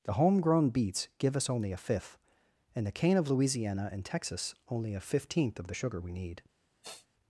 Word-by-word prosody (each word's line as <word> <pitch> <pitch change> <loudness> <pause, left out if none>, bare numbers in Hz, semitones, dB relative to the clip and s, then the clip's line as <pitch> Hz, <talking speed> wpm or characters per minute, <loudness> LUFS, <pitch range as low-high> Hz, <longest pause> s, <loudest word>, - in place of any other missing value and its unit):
The - - -3
homegrown 165 -4 +5
beets 110 -7 0
give 135 0 +2
us 135 -1 +1
only 110 -6 -1
a 90 - -6
fifth - - -4 0.6
and 115 -4 -3
the - - -3
cane 175 - +4
of 165 -6 +2
Louisiana 115 -7 +1
and 100 -1 -8
Texas 170 - -4
only 115 -3 -3
a - - -5
fifteenth 140 - -1
of 85 - -9
the - - -7
sugar 120 -9 -4
we 90 0 -9
need. 90 -1 -9
120 Hz, 190 wpm, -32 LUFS, 100-140 Hz, 0.6 s, homegrown